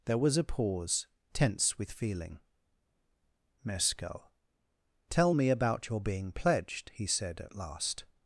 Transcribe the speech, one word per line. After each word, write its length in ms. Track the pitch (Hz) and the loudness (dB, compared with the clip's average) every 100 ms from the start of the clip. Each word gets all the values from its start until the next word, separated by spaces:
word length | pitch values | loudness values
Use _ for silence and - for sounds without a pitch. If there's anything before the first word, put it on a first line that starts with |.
There 120 | - 117 | 2 4
was 200 | 147 151 | 4 4
a 60 | |
pause, 640 | 160 - 107 92 85 - - _ _ | 0 0 0 0 -2 -2 -4 _ _
tense 440 | - 139 - - - | 2 2 4 0 0
with 140 | 101 | -8
feeling. 480 | - 113 92 82 80 _ _ _ _ _ _ _ _ _ _ _ _ | -4 -4 -4 -8 -12 _ _ _ _ _ _ _ _ _ _ _ _
"Mescal, 680 | 117 95 - - 85 - - _ _ _ _ _ _ _ _ | -8 0 0 0 -8 -10 -14 _ _ _ _ _ _ _ _
tell 240 | - 175 | 4 4
me 200 | 160 131 | 6 4
about 380 | 127 120 113 - | 4 2 0 -2
your 120 | 110 | -2
being 320 | 101 95 95 | -2 -4 -6
pledged," 600 | - 175 135 - - - | 0 2 2 0 -12 -12
he 140 | - 104 | -8 -4
said, 320 | - 92 82 | -2 -4 -8
at 140 | - | -12
last. 500 | 101 85 76 - - - _ | -10 -10 -6 -6 -8 -14 _